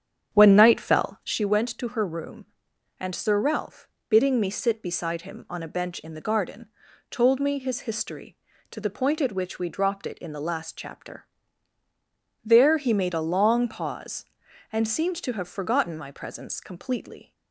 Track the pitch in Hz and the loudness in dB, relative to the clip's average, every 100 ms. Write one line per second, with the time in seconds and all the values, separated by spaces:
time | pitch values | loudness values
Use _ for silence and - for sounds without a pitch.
0 | _ _ _ - 208 196 226 - - 156 | _ _ _ 8 10 10 8 6 2 0
1 | - 202 - - 202 208 247 - 233 226 | 0 -8 -10 -4 0 0 -2 -6 -6 -4
2 | 190 165 - - - _ _ _ _ _ | -4 -4 -8 -12 -18 _ _ _ _ _
3 | 185 180 - 208 254 302 - - - _ | -8 -4 -2 0 0 -2 -6 -18 -20 _
4 | _ 220 277 254 196 - 240 220 180 - | _ 4 6 2 0 0 -2 -2 -6 -6
5 | 170 170 - - - 170 160 180 180 170 | -4 -6 -8 -14 -10 -8 -6 -4 -4 -6
6 | 165 156 214 220 180 73 - _ - - | -10 -8 -2 -2 -2 -10 -18 _ -20 -20
7 | _ - 247 269 285 285 262 247 - 214 | _ 2 2 4 0 -2 -4 -4 -6 -6
8 | - 147 - _ _ _ _ - 185 - | -8 -10 -14 _ _ _ _ -6 -6 -2
9 | 262 311 269 185 185 - 175 170 196 196 | -2 0 0 -2 -6 -4 -6 0 -2 0
10 | 147 - 160 151 156 160 - - - - | -8 -8 -8 -6 -4 -6 -8 -12 -14 -14
11 | - - _ _ _ _ _ _ _ _ | -14 -16 _ _ _ _ _ _ _ _
12 | _ _ _ _ 214 226 285 311 262 208 | _ _ _ _ 6 6 8 4 2 2
13 | 180 170 160 180 214 240 240 - 156 95 | 0 -2 0 2 4 4 0 -4 -6 -6
14 | - - - _ _ - _ 220 220 - | -10 -14 -14 _ _ -20 _ -2 -2 0
15 | 349 339 - 220 175 - 180 254 180 160 | -2 -2 -6 -6 -6 -6 0 0 0 -6
16 | 143 - 117 - 135 - - 170 - 247 | -10 -10 -10 -10 -12 -12 -12 -12 -4 -4
17 | - 80 - _ _ | -4 -16 -18 _ _